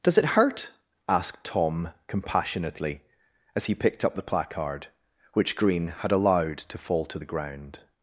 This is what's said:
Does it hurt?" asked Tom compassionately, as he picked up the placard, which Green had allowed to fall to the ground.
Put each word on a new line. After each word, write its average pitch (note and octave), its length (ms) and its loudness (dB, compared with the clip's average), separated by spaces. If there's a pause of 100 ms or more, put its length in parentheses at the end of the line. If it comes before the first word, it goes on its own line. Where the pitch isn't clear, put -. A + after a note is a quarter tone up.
Does F3 140 6
it D3 160 2
hurt?" - 380 4 (380)
asked - 340 0
Tom E2 500 -2 (140)
compassionately, D#2+ 960 -4 (520)
as G#2+ 100 2
he G#2 100 0
picked - 280 0
up - 120 0
the F#2+ 80 -6
placard, D2 640 -4 (460)
which - 220 2
Green F2 340 2
had F2+ 220 -4
allowed F2+ 460 4
to - 220 -10
fall E2 260 -2
to - 140 -8
the D2+ 80 -8
ground. C#2+ 560 -10 (220)